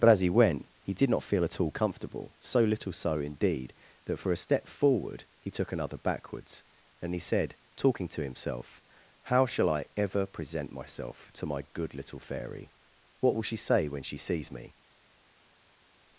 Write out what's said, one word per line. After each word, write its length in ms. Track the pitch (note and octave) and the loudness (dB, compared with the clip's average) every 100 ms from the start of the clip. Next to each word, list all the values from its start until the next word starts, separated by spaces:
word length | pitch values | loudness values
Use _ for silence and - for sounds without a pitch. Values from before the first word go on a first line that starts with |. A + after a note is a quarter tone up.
But 80 | A2+ | 8
as 120 | G2+ | 8
he 100 | F2+ | 6
went 340 | G2+ G#2+ C#2+ - _ | 6 4 4 -6 _
he 140 | - | -8
did 160 | F#2 C3+ | 0 2
not 100 | F#2 | 2
feel 220 | - G2 | 2 0
at 160 | E2+ - | 0 0
all 100 | E2 | -2
comfortable 640 | - G#2+ - - A1+ G1+ _ | 0 -2 -2 -8 -8 -10 _
so 240 | - B2 | -2 2
little 280 | A2 G#2+ G2 | 2 0 -4
so, 280 | - E2+ D#2 | -2 0 0
indeed, 520 | D2 D2 G2 D2 B1+ - - - | -2 0 0 0 -6 -14 -20 -14
that 120 | - E2 | -6 -4
for 140 | F#2+ | 0
a 140 | F2 | -2
step 220 | - C#3 - | 2 0 0
forward 580 | - C#3+ A#2 A#1 G1+ - _ | 2 2 2 -2 -10 -14 _
he 120 | G2+ | -8
took 200 | - F#2 | -4 -4
another 380 | E2+ D2 D2 F#2+ | -2 -4 -2 -2
backwards, 540 | E2+ - A#1 - - - _ _ _ | -2 -6 -12 -12 -16 -16 _ _ _
and 100 | F2 | -6
he 60 | F2 | -4
said, 360 | - G#2+ D2+ - _ | 0 0 0 -6 _
talking 320 | - C3+ - F2+ | 0 0 0 -6
to 160 | - | -4
himself: 580 | C#2+ C2 - B1 - - _ - - _ - | -6 -4 -4 -6 -10 -18 _ -20 -20 _ 0
"How 140 | B2+ | 2
shall 240 | C3 - F#2 | 2 2 2
I 160 | D2+ C#2+ | 2 -2
ever 300 | - G2+ G2+ | -2 0 0
present 460 | F#2+ - C#2+ D#2+ C#2+ | -2 -4 -6 -4 -6
myself 580 | C2+ B1 - A#1+ - - | -8 -6 -6 -6 -10 -16
to 120 | - | -8
my 200 | D#2+ C#2+ C#2 | -4 -4 -6
good 200 | E2 D#2+ | -6 -6
little 240 | C#2 C#2 C#2 | -6 -10 -12
Fairy? 540 | - C#2 A1+ G1+ G1+ _ _ _ _ _ | -8 -6 -6 -10 -14 _ _ _ _ _
What 160 | B2+ | 2
will 100 | A2+ | 2
she 120 | G#2+ A2 | -2 -4
say 300 | - A#2 D#2 | 2 4 2
when 140 | C#2 | -4
she 160 | C#2 D2 | -6 -4
sees 340 | - E2+ C#2 | -2 -2 -4
me? 220 | B1 A1+ _ _ _ _ _ _ _ _ _ _ _ _ _ _ | -12 -14 _ _ _ _ _ _ _ _ _ _ _ _ _ _